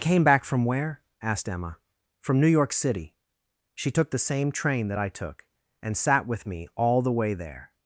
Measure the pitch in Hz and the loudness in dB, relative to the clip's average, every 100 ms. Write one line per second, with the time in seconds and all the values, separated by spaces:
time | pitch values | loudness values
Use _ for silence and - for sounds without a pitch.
0 | 160 180 147 139 - 131 120 127 156 147 | 4 4 6 4 4 0 0 0 -4 -8
1 | _ _ 110 107 - 90 85 82 _ _ | _ _ -4 -4 -4 -6 -6 -10 _ _
2 | _ _ - 135 156 156 143 - 139 98 | _ _ 0 4 4 4 2 -2 -2 -4
3 | 78 _ _ _ _ _ _ - 139 160 | -8 _ _ _ _ _ _ -6 -2 0
4 | 151 131 - 139 143 - 151 131 107 101 | 0 -2 -2 -2 -2 -2 -2 0 -2 -2
5 | 101 - 82 - _ _ _ _ 110 107 | -4 -6 -10 -10 _ _ _ _ -6 -4
6 | - 139 113 113 107 85 85 - 117 123 | 2 0 0 -6 -6 -10 -10 -2 0 2
7 | 127 117 107 95 82 65 73 _ | 0 0 -2 -4 -8 -14 -20 _